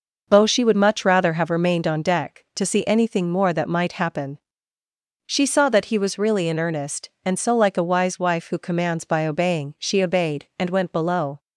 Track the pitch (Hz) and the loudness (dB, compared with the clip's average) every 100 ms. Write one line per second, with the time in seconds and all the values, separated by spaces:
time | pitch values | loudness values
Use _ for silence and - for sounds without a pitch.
0 | _ _ _ 202 214 - 233 202 202 - | _ _ _ 6 6 2 2 4 2 2
1 | 196 185 180 160 165 170 175 175 165 156 | 2 2 2 0 -2 0 0 0 0 -2
2 | 160 175 139 _ _ - 190 214 - 220 | 0 -2 -4 _ _ -6 -2 0 2 0
3 | 226 208 175 180 190 165 151 170 175 - | 2 0 -2 0 0 0 -2 -2 -2 -2
4 | 170 - 139 143 _ _ _ _ _ _ | -4 -4 -8 -12 _ _ _ _ _ _
5 | _ _ - - 277 - 285 220 - 220 | _ _ -6 -2 0 2 4 2 0 -2
6 | 196 - 214 208 165 160 170 160 139 - | -2 -2 -2 0 0 -2 -2 -4 -6 -10
7 | - _ 190 185 - 240 202 196 175 180 | -14 _ -4 -2 0 2 2 0 -2 0
8 | 185 - 180 165 - 175 - 175 175 165 | 0 -2 -2 -2 -4 -8 -4 -2 -2 -4
9 | - 160 156 156 180 165 143 - - 196 | -2 -2 0 0 0 -2 -6 -10 -2 0
10 | 180 180 165 143 - - 180 190 175 170 | 2 0 -2 -4 -10 -8 -2 -2 -2 -2
11 | 165 180 143 143 _ | -2 -2 -4 -8 _